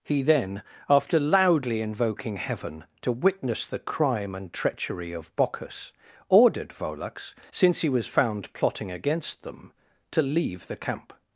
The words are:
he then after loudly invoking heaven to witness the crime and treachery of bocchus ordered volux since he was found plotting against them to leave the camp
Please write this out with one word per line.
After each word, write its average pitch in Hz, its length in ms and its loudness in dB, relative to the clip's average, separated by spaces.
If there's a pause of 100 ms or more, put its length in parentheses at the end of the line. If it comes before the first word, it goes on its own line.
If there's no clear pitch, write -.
he 143 180 0
then 117 420 2 (260)
after 143 300 4
loudly 147 640 2
invoking 110 560 -2
heaven 80 480 -6 (160)
to 127 100 0
witness 127 560 -2
the - 120 -6
crime 107 560 -2
and 95 160 -10
treachery 87 600 -4
of 85 240 -10
bocchus - 580 -4 (340)
ordered 185 420 4
volux 80 640 -8 (180)
since 180 300 2
he 160 80 2
was 123 180 0
found 110 460 0
plotting - 380 -2
against 143 520 -4
them - 300 -14 (380)
to 165 100 2
leave 139 460 -2
the 107 80 -6
camp - 380 -8 (220)